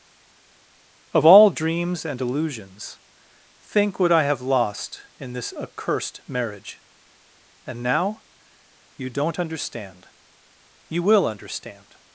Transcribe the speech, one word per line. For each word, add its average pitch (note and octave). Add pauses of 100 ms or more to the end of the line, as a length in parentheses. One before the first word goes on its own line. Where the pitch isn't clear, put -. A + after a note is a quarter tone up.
(1120)
"Of D3
all G3
dreams E3+
and C3
illusions!... B2 (640)
Think G3+
what F3
I E3
have C#3
lost B2+ (160)
in B2+
this B2
accursed -
marriage. A2 (880)
And A#2+
now... E3 (760)
You B2+
don't D3
understand A2 (840)
you E3+
will F#3+
understand." G2+ (180)